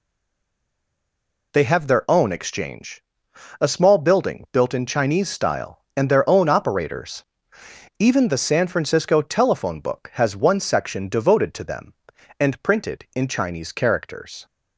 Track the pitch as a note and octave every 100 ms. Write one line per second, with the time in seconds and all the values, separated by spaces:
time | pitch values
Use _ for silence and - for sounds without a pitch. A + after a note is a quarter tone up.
0 | _ _ _ _ _ _ _ _ _ _
1 | _ _ _ _ _ D3 B2 E3+ C#3+ B2
2 | - E3+ A#2 F2 - - D2 A1+ - -
3 | _ _ _ - - - D3 - F#3 G3+
4 | D3 F#3+ G#2 A#1 - B2+ B2 B2+ B2 D3
5 | C#3 E3+ G3+ - E2+ C#2+ - - _ -
6 | C3+ C#3 - F#3+ D#3+ F3 C#3 F#2+ D#2 B1+
7 | B1+ - _ _ _ - - - - _
8 | A3+ C4 A#3 C3+ - D3+ F3+ F3+ D3+ D#3+
9 | - D#3 D3+ - B3 F3 F#2 D#2+ C#2 -
10 | - - A#2 G2 C#3+ G3 - G#2+ - G2+
11 | F#2+ A#2 A2+ G#3+ F#2 - E2+ C2+ - _
12 | _ _ - - C#3+ - - G#3+ - -
13 | - B2+ C3 - F2+ E2+ E2 - A#2+ F#2+
14 | - - - - - _ _